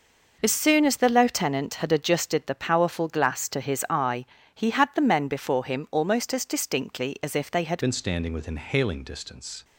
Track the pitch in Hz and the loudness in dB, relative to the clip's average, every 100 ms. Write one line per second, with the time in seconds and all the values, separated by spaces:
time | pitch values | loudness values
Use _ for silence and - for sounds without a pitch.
0 | _ _ _ _ 220 - 311 302 294 - | _ _ _ _ -2 2 4 6 4 4
1 | 247 240 247 - 156 139 143 - 156 156 | 4 6 4 2 0 0 -4 -6 0 0
2 | - 170 - 156 - 139 - 165 170 - | 2 0 2 -2 -2 -6 0 2 2 0
3 | 165 156 131 135 - 143 135 135 - 156 | -2 2 2 0 -6 -4 -2 -4 -2 0
4 | 127 123 127 _ _ - 220 240 277 - | 0 -2 -8 _ _ -2 -2 2 2 2
5 | 277 160 143 139 - 131 127 131 156 151 | 4 2 0 -4 0 -2 0 -6 -2 -2
6 | 165 233 - 262 - 302 - 139 - - | 2 0 0 -4 -4 -6 -2 -4 -4 -6
7 | 131 - 147 147 143 175 156 170 131 117 | -6 -4 -4 -4 -2 -4 -2 -2 -2 -2
8 | - 85 82 80 80 78 - 139 120 73 | -2 -2 -2 -6 -6 -10 -2 0 0 -4
9 | 67 - - - - - _ | -8 -14 -14 -16 -16 -16 _